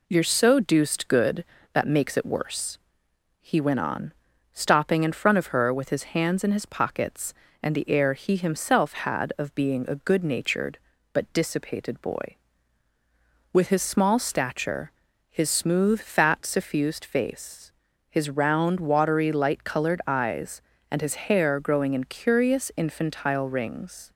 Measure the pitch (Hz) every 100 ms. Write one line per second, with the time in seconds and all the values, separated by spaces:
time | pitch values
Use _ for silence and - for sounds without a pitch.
0 | _ 170 160 - 233 277 175 160 151 -
1 | - 127 110 170 - - _ 151 - 147
2 | 131 - - - - - - - _ _
3 | _ _ _ _ - 165 143 127 78 -
4 | 151 _ _ _ _ - - 156 151 165
5 | 160 - 208 202 - 127 120 131 139 143
6 | - 165 165 190 202 208 - - - -
7 | - - - - _ _ 151 147 - 143
8 | 139 135 - 190 175 151 - 247 147 -
9 | - 110 104 - 147 - 139 131 127 143
10 | - 190 170 113 - - 71 - _ _
11 | _ - - - 160 147 - 104 - 113
12 | - 50 50 _ _ _ _ _ _ _
13 | _ _ _ _ _ 185 175 190 - -
14 | 196 240 - - 127 - - 69 - _
15 | _ _ _ - 156 - 165 180 196 220
16 | - - 156 - - - - 151 147 -
17 | - 139 107 - - - - _ _ _
18 | _ 165 147 143 143 156 170 180 156 147
19 | 156 156 156 151 139 - - 156 156 175
20 | - 135 120 73 - - _ _ _ 147
21 | 143 - - 202 156 143 147 147 139 135
22 | 131 - - 233 254 262 - - 160 -
23 | 160 - 143 139 135 131 113 - 185 -
24 | -